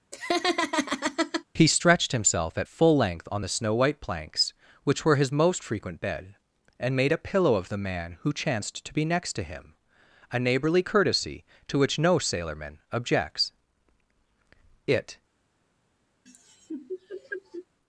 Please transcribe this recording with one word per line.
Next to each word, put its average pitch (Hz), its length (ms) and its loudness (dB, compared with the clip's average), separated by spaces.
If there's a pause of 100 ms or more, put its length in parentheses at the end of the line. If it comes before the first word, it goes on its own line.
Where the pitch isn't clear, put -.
(1600)
He 160 100 8
stretched - 460 4
himself 113 460 0
at 92 100 -4
full 165 320 6
length 90 320 0
on 104 140 -4
the 113 60 -6
snow 110 260 -2
white 131 260 0
planks, - 540 -6 (300)
which 139 200 0
were 151 120 4
his 135 140 2
most 160 320 2
frequent 92 380 -8
bed, 95 340 -6 (460)
and 131 160 -2
made 135 160 2
a 165 60 2
pillow 170 380 2
of 90 120 -2
the 107 80 -4
man 90 460 -6
who 147 100 0
chanced - 540 -4
to - 80 -14
be 151 100 0
next 170 300 -2
to 107 80 -6
him, 69 320 -12 (580)
a 123 80 0
neighborly 131 420 2
courtesy 147 600 0 (240)
to 147 100 -2
which 139 200 2
no 170 200 4
sailorman 78 600 -6 (120)
objects. 117 600 -2 (1300)
It - 320 -2 (2750)